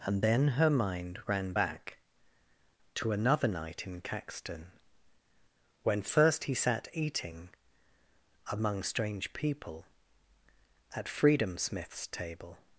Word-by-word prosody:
And 100 +1 -1
then 115 +6 +5
her 155 +4 +5
mind 90 -9 -1
ran 95 -2 -1
back - - -2 1.0
to 110 - -1
another 120 +6 +3
night 85 -5 -5
in 90 -2 -9
Caxton 85 -2 -8 1.2
when 105 - +2
first 150 +10 +5
he 135 - -1
sat 120 -2 +1
eating 90 - -4 1.0
among 105 -2 -1
strange 105 +1 -2
people 140 - -4 1.1
at - - -5
Freedom 140 -12 +4
Smith's - - -4
table. 85 -1 -9
105 Hz, 110 wpm, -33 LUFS, 90-135 Hz, 1.2 s, then